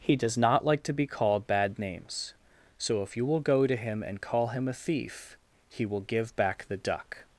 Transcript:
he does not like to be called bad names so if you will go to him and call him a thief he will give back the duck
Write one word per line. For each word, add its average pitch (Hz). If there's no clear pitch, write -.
he 151
does 117
not 120
like 151
to 151
be 143
called 104
bad 101
names -
so 104
if -
you 120
will 156
go 135
to 131
him 107
and 101
call 117
him 131
a 127
thief -
he -
will 101
give 113
back 95
the 101
duck -